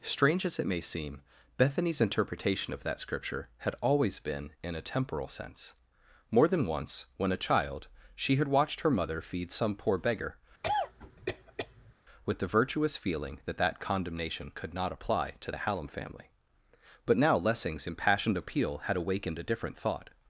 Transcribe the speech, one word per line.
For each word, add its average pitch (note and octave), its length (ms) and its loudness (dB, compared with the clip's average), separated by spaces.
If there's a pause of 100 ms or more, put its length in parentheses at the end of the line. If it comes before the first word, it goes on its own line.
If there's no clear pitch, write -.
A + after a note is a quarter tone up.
Strange E3 440 2
as F3 140 0
it - 80 -2
may F2 160 0
seem, D2 400 -4 (360)
Bethany's D#3 440 2
interpretation G2 720 0
of D2 100 -8
that D#2 180 -4
Scripture - 480 -6 (100)
had - 220 -2
always C3 380 2
been D2 320 -6 (120)
in E2+ 120 -6
a D#2+ 60 -6
temporal D#2 460 -2
sense. - 460 -8 (580)
More B2 160 8
than E3+ 200 2
once, D2 400 -2 (100)
when F#2+ 160 2
a F#2 40 2
child, D2 520 0 (260)
she - 220 2
had D3 100 2
watched C#3 340 2
her D#3+ 100 4
mother D#2+ 300 0
feed F2 300 -4
some G#2+ 240 2
poor G2+ 220 0
beggar, A2 400 -2 (1900)
with G2 120 -2
the G2 80 -2
virtuous C3+ 500 0
feeling D2 500 -4
that - 100 -4
that - 240 0
condemnation E2 720 -4
could E2+ 200 -8
not F#2 180 -2
apply F2+ 480 -2
to - 100 -6
the - 100 -4
Hallam F2 300 -2
family. - 420 -12 (760)
But - 120 6
now C3+ 200 6
Lessing's F2 480 0
impassioned G2+ 520 2
appeal F2 480 -2
had G2+ 100 0
awakened F2+ 420 -2
a E2+ 60 -8
different - 340 -4
thought. - 320 -4 (200)